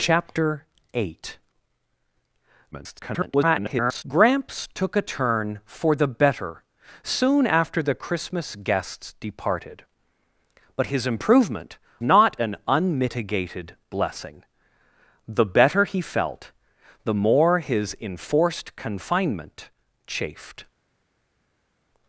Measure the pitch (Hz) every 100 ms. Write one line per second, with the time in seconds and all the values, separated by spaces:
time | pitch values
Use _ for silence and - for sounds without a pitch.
0 | - 165 - - 156 147 _ _ _ 120
1 | 92 80 - - _ _ _ _ _ _
2 | _ _ _ _ _ _ _ 71 - -
3 | - 120 - 139 160 160 202 127 120 -
4 | 143 143 226 277 - - - - 190 208
5 | 202 - 127 113 107 104 _ - 160 147
6 | 143 120 143 - 87 82 _ _ - -
7 | - - 262 285 254 165 165 175 143 123
8 | - 170 - 180 - 104 101 98 - -
9 | - - 107 - 107 87 78 - _ _
10 | _ _ _ _ _ _ _ - 123 135
11 | 120 113 - 262 196 95 - - _ _
12 | 120 190 220 - 113 101 - 139 185 143
13 | 127 127 101 101 90 95 85 - _ 95
14 | 82 - 78 76 _ _ _ _ _ _
15 | _ _ - 110 107 92 135 196 202 190
16 | - 113 80 - - _ _ _ - _
17 | - 104 104 135 165 175 147 113 101 -
18 | 110 87 - 147 170 - - - 120 98
19 | - 180 185 92 76 - - _ _ _
20 | - - 80 - - - - _ _ _
21 | _ _ _ _ _ _ _ _ _ _